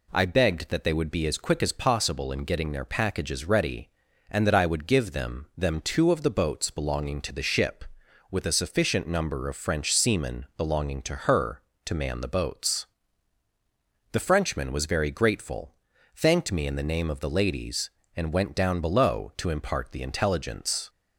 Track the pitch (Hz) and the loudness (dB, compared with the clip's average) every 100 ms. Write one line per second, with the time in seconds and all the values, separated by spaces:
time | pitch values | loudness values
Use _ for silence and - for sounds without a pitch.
0 | _ - 92 131 120 85 - 85 85 80 | _ 0 2 4 4 2 -4 -2 0 0
1 | 78 85 78 73 - 165 95 - 135 113 | 0 0 -2 -2 -2 0 0 0 0 2
2 | - 69 67 67 71 82 80 69 - - | 0 -2 -4 -4 -2 -2 -2 -4 -4 -2
3 | 110 - 78 67 82 107 76 58 - _ | -2 -2 -4 -6 2 2 2 -6 -12 _
4 | _ _ _ 104 104 101 87 80 78 131 | _ _ _ 2 4 6 4 0 2 2
5 | 104 69 62 60 73 - 87 78 - - | 2 -4 -6 -8 -12 -2 0 0 0 2
6 | 165 160 143 104 80 64 - - 76 73 | 4 4 0 2 0 0 -6 -2 0 0
7 | 73 71 - 69 - - 87 - - - | -2 -4 -6 -6 -2 2 0 -2 -14 -14
8 | _ - _ 95 87 - 87 - 165 104 | _ -20 _ -4 0 0 0 0 2 0
9 | 80 85 80 69 67 - - 78 - - | 0 0 0 -2 -4 -4 -2 -2 2 2
10 | 127 98 65 62 67 - 78 76 71 69 | 4 2 0 -6 -12 -4 0 0 0 -4
11 | - 71 - 117 58 - _ _ - 82 | -8 -4 2 2 0 -8 _ _ -6 -2
12 | 67 60 64 90 78 - - - - _ | -2 -4 -2 -2 -2 -2 -4 -4 -6 _
13 | _ _ _ _ _ _ _ _ _ _ | _ _ _ _ _ _ _ _ _ _
14 | _ - - 196 190 - 67 71 76 85 | _ -4 4 4 4 -4 -2 -2 0 0
15 | 76 69 110 104 - 55 - _ _ _ | 0 2 2 2 -6 -8 -10 _ _ _
16 | _ - 160 170 - 85 71 69 73 82 | _ 2 4 4 2 -2 0 0 0 0
17 | 82 71 73 85 101 69 58 - - _ | -2 -2 -2 2 2 0 -6 -6 -8 _
18 | _ - 80 87 101 - 92 90 80 104 | _ -6 0 0 0 0 0 2 2 4
19 | 123 53 50 - 90 76 - 67 - - | 2 0 -8 -4 -2 -2 -2 -4 -4 -8
20 | 65 - 104 85 64 50 - - - _ | -8 -2 0 0 -4 -8 -6 -6 -8 _
21 | _ | _